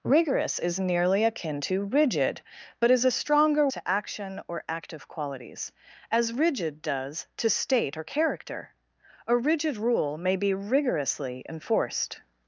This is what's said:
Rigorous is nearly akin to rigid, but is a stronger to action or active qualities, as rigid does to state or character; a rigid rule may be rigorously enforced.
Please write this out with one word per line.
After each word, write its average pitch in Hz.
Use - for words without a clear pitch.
Rigorous 254
is 175
nearly 185
akin 160
to 190
rigid, 202
but 240
is 247
a 254
stronger 302
to -
action 190
or 170
active 160
qualities, 139
as 233
rigid 226
does 139
to 220
state 196
or 156
character; 208
a 240
rigid 294
rule 196
may 185
be 190
rigorously 190
enforced. -